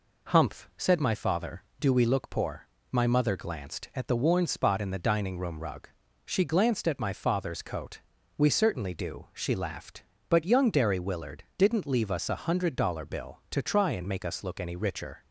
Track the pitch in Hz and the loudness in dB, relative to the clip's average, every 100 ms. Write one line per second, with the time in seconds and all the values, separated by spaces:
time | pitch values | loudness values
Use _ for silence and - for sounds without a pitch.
0 | _ _ - 170 123 - - - - 170 | _ _ 4 4 4 -2 -20 -4 2 4
1 | 131 110 104 85 82 90 _ _ 139 127 | 4 2 0 0 -2 -10 _ _ 2 4
2 | 117 135 - 117 85 73 - _ _ 123 | 4 2 -2 -4 -4 -6 -16 _ _ 0
3 | 120 123 117 95 98 80 69 - - - | 2 2 2 -2 -4 -6 -6 -12 -10 -10
4 | - 120 143 175 175 - 120 98 101 95 | -2 0 2 2 0 0 2 2 0 0
5 | 113 107 98 90 90 80 78 71 - _ | 0 0 -2 -4 -4 -4 -8 -8 -16 _
6 | _ _ - - 160 165 233 220 175 139 | _ _ -6 -2 0 2 2 2 -2 0
7 | 104 - 131 101 87 87 - 87 - - | -2 0 0 0 -2 -8 -6 -8 -8 -14
8 | _ _ _ - 147 - 214 135 95 85 | _ _ _ 0 2 4 2 2 -4 -2
9 | 85 64 - - - 101 82 - - - | -4 -6 -12 -8 -4 -2 -2 -8 -14 -20
10 | _ _ _ 170 165 247 262 151 110 95 | _ _ _ 2 4 4 4 2 2 0
11 | 90 87 73 73 - - 202 220 143 127 | -2 -4 -6 -12 -16 2 2 2 0 0
12 | 101 90 - 110 - 175 175 131 101 82 | 2 -2 -2 -4 0 0 0 0 0 0
13 | 76 82 64 - _ 143 - 208 190 101 | -4 -6 -6 -14 _ -4 0 2 2 0
14 | 87 95 87 - 95 - 87 90 101 - | -2 -2 -4 -4 -6 -4 -6 -2 -2 -4
15 | 69 69 _ | -10 -12 _